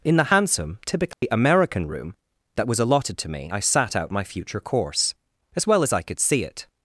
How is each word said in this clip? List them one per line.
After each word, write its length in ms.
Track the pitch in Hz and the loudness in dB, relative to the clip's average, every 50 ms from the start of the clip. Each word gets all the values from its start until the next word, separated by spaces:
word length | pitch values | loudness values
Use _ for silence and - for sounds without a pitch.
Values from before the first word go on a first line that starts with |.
| _ | _
In 140 | 156 165 | 4 4
the 160 | 165 147 - | 4 4 4
handsome, 480 | 196 196 202 185 - - 80 76 90 - - | 4 4 4 2 0 -2 -2 -6 -8 -10 -6
typically 420 | - - 170 180 - - _ 127 - | -4 -2 -2 -2 -4 -2 _ -2 0
American 560 | 113 110 120 139 170 190 180 - - 101 82 | 2 2 4 4 6 4 4 2 0 -4 -4
room 280 | 73 76 69 69 82 - _ _ _ _ _ _ _ _ | -4 -6 -8 -8 -10 -12 _ _ _ _ _ _ _ _
that 120 | - 107 | -2 0
was 120 | 120 117 104 | 0 2 2
allotted 380 | 117 117 139 143 135 - 95 | 2 4 2 2 2 -2 -8
to 100 | - - | -8 -8
me 220 | 80 78 71 69 80 | -8 -8 -8 -6 -6
I 80 | 92 104 | -6 -2
sat 360 | - - - 147 127 104 - | -2 2 2 2 0 2 -2
out 160 | 101 80 69 | -4 -2 -2
my 120 | 98 101 95 | -2 -4 -4
future 380 | - - - - - - 104 | -4 -8 -10 -8 -6 -8 -8
course, 540 | _ - - 123 92 73 - - - - - _ _ _ _ _ _ _ _ | _ -2 -2 -2 -2 -2 -2 -2 -2 -2 -4 _ _ _ _ _ _ _ _
as 100 | 175 - | -4 2
well 180 | 214 214 190 | 2 2 4
as 120 | 151 123 113 | 4 2 0
I 80 | 90 | -2
could 180 | 85 - 87 - | -2 -4 -4 -2
see 240 | - - 147 127 90 | 0 2 2 0 0
it. 240 | - _ - - _ _ _ | -4 _ -14 -16 _ _ _